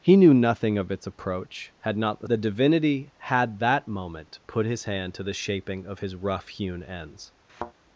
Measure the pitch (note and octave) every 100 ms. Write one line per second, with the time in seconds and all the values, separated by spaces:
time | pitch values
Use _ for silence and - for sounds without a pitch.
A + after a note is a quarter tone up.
0 | - G3 F3+ C3 C3 D#3+ A2+ G#2 F#2 F#2+
1 | - - - F#2 - - - _ A2 G#2
2 | A2 G#2 - A#2 G#2+ G2+ C#3 E3 D3+ C#3
3 | C#3 _ - B2+ B2 G#2 A#2 C#3 - G2
4 | F2+ D#2+ D2+ - - A2+ A2 A#2+ - G2
5 | F#2 F2+ G2 F#2+ - G2 G2 F#2+ F#2 G2
6 | G2+ F#2 G2 F#2 - - G2 F2 D#2+ F2+
7 | D#2 - - _ _ - A#2+ _ _